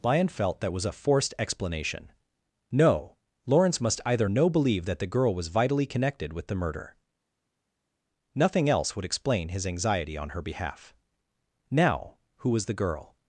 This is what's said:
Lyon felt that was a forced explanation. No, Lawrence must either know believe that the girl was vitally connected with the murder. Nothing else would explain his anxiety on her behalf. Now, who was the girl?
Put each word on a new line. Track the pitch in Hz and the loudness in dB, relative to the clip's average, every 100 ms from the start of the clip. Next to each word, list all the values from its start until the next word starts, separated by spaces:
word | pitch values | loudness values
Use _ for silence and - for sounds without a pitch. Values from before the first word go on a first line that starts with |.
Lyon | 120 151 185 | 2 2 0
felt | - 98 - | 0 -2 0
that | 98 | -4
was | 92 | -2
a | 98 | -4
forced | - - 139 - - | -2 2 2 2 -4
explanation. | 110 - 92 80 73 - - _ _ _ _ _ _ | -6 -4 -4 -2 -4 -8 -14 _ _ _ _ _ _
No, | 127 156 80 - _ _ _ | 4 4 4 -4 _ _ _
Lawrence | - 147 185 170 | 2 4 4 2
must | 117 - | -2 -2
either | 120 120 101 | 0 2 2
know | 107 175 | 4 4
believe | 160 135 98 | 4 2 2
that | 87 87 | -2 -4
the | 92 | -2
girl | 123 131 | 2 2
was | 90 85 | 0 0
vitally | 104 123 143 | 0 2 0
connected | 143 123 135 - 76 | 0 0 -2 -2 -8
with | 82 - | -8 -4
the | |
murder. | 98 85 - - _ _ _ _ _ _ _ _ _ _ _ _ _ _ 127 | -2 -2 -4 -12 _ _ _ _ _ _ _ _ _ _ _ _ _ _ 0
Nothing | 185 190 147 | 2 2 2
else | 107 71 - | 2 0 -6
would | 90 | -6
explain | - 135 110 82 | -4 -2 -2 -2
his | 95 95 | -4 -4
anxiety | 87 110 98 80 76 | -2 0 0 -2 -8
on | 76 | -8
her | 87 | -8
behalf. | 78 - 82 - - _ _ _ _ _ _ _ _ | -8 -8 -8 -8 -20 _ _ _ _ _ _ _ _
Now, | 139 165 76 - _ _ _ | 2 2 0 -6 _ _ _
who | 127 | 0
was | 113 101 | 0 -2
the | |
girl? | 101 95 76 - _ | -2 -2 -4 -10 _